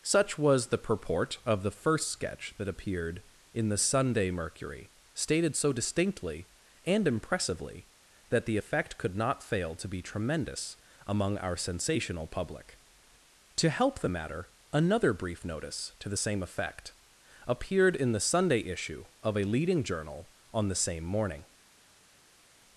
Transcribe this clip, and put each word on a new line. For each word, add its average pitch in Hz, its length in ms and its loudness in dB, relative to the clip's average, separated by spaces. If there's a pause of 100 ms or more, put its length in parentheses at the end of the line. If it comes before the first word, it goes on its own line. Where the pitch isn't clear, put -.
Such - 360 4
was 139 300 6
the 117 120 0
purport 104 640 0
of 107 180 2
the 101 80 0
first - 380 0
sketch - 480 -8
that 98 100 -4
appeared 87 540 -4 (320)
in 113 160 0
the 104 80 2
"Sunday 117 540 2
Mercury," 80 580 -8 (240)
stated 160 420 0
so 147 160 2
distinctly 120 760 -2 (380)
and 196 220 2
impressively 98 760 -2 (440)
that 120 180 2
the 107 100 2
effect 147 400 -2
could 95 200 -4
not 113 280 0
fail 85 320 -2
to - 140 -10
be 90 120 -6
tremendous 110 760 -4 (280)
among 101 320 0
our 90 200 -2
sensational 90 680 -2
public. - 500 -8 (800)
To 165 100 4
help 254 320 2
the 92 160 0
matter, 78 340 -8 (220)
another 170 400 4
brief 90 320 -4
notice, 78 560 -8
to - 80 -10
the 101 100 -2
same 104 280 -2
effect, - 500 -8 (540)
appeared 185 480 4
in 123 160 2
the 107 160 0
Sunday 170 320 4
issue 82 460 -6 (180)
of 107 120 2
a 101 80 4
leading 147 380 2
journal 78 480 -6 (240)
on 107 140 2
the 92 80 0
same 82 280 -2
morning. 90 440 -2 (1300)